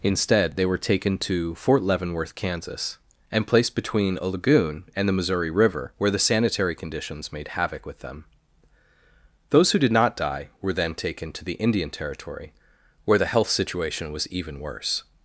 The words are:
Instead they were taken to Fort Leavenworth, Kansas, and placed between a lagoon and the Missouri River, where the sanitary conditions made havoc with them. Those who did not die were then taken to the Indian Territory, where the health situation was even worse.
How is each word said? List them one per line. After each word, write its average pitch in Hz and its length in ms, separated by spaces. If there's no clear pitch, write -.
Instead 98 520
they 95 100
were 92 120
taken 98 420
to 85 360
Fort 127 280
Leavenworth, 87 520
Kansas, - 640
and 110 160
placed 120 280
between 98 420
a 82 120
lagoon 90 560
and 101 120
the 98 40
Missouri 90 380
River, 87 480
where 101 120
the 98 80
sanitary 107 560
conditions 78 580
made 76 180
havoc 85 380
with 73 140
them. 71 260
Those 165 220
who 202 80
did 131 120
not 113 260
die 69 320
were 95 120
then 82 200
taken 82 400
to - 120
the 90 80
Indian 104 360
Territory, 73 640
where 104 140
the 92 60
health 110 240
situation 82 600
was 76 160
even 78 340
worse. 69 440